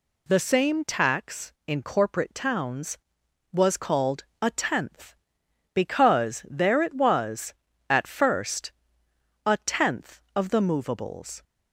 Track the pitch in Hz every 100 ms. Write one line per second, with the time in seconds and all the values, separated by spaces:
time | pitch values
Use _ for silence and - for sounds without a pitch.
0 | _ _ - 190 - 254 277 311 302 -
1 | 143 139 - - - _ - 147 - -
2 | 202 - 143 - 269 220 127 131 151 -
3 | _ _ _ _ _ 175 185 - - 147
4 | 131 139 - _ 226 - - 269 - -
5 | - _ _ _ _ _ _ - 180 -
6 | 262 139 117 117 - 143 180 262 320 269
7 | 262 156 110 110 - _ _ _ _ 135
8 | - - 269 101 101 - - _ _ _
9 | _ _ _ _ 214 208 - - 269 127
10 | - - _ 202 190 226 190 151 135 117
11 | 107 90 - - _ _ _